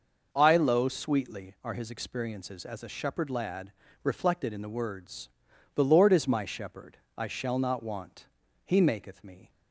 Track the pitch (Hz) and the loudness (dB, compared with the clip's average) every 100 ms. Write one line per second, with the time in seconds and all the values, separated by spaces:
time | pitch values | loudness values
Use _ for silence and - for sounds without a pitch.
0 | _ _ _ 139 151 170 143 120 131 - | _ _ _ 4 6 6 4 2 0 -4
1 | - 143 127 104 95 _ 120 104 113 117 | -2 -2 -2 -12 -14 _ -10 -8 -8 -10
2 | - 127 117 104 - 92 - 117 113 - | -10 -6 -6 -8 -12 -14 -12 -12 -12 -6
3 | 143 151 151 127 104 92 98 _ _ _ | -6 -4 -4 -4 -4 -8 -12 _ _ _
4 | 139 - 180 175 123 104 104 113 117 95 | -4 -2 -2 -2 -6 -6 -8 -6 -6 -8
5 | 90 - - _ _ _ _ - 135 160 | -14 -18 -18 _ _ _ _ 0 6 8
6 | 202 180 131 117 98 - 98 92 - _ | 8 6 4 -2 -2 -8 -10 -12 -20 _
7 | _ - 110 - 127 131 131 127 110 101 | _ -8 -8 -4 -2 0 0 -2 -4 -8
8 | 90 - _ _ _ _ _ 190 165 110 | -10 -20 _ _ _ _ _ 4 4 2
9 | - - 101 92 107 _ _ | -10 -18 -18 -18 -20 _ _